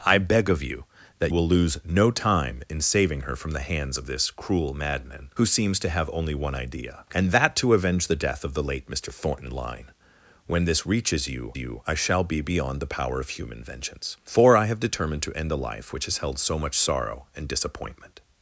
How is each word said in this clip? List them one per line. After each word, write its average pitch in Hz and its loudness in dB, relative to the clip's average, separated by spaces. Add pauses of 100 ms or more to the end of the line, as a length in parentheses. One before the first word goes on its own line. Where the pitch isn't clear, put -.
I 95 6
beg 98 4
of 78 2
you 60 -8 (340)
that 80 0
will 85 4
lose 87 4
no 98 4
time 78 0
in 78 -4
saving 78 2
her 62 -6
from 78 -8
the 71 -4
hands 69 -4
of 64 -8
this 64 -4
cruel 80 -2
madman, 69 -6
who 120 4
seems 101 2
to 90 -2
have 82 -2
only 80 -2
one 71 -4
idea, 64 -10 (100)
and 92 2
that 127 4
to 123 4
avenge 90 4
the 80 2
death - -4
of 69 -6
the 73 -2
late 69 -6
Mister - -6
Thornton 69 -6
Lyne. 60 -8 (540)
When 85 2
this 82 2
reaches 90 0
you 62 -8
you 60 -8
I 80 -2
shall 90 0
be 82 0
beyond 73 -2
the 67 -4
power 65 -4
of - -6
human 57 -10
vengeance, - -10 (100)
for 120 8
I 107 4
have 110 -2
determined 78 -2
to - -6
end 80 -4
a 76 0
life 55 -6
which - -6
has - -4
held 69 -4
so 78 0
much 76 -2
sorrow 62 -2 (100)
and 76 -8
disappointment. - -8 (220)